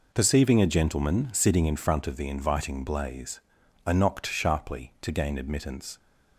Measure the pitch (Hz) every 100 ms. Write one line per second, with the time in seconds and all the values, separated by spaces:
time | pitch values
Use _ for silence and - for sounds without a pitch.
0 | _ - - 135 131 117 92 82 80 76
1 | 73 95 139 - 107 90 80 73 - 78
2 | 73 67 69 69 73 73 71 67 65 73
3 | 69 64 64 - _ _ _ _ - 87
4 | 98 - - - 85 78 - 64 64 _
5 | - 80 73 69 65 73 - 67 - -
6 | _ _ _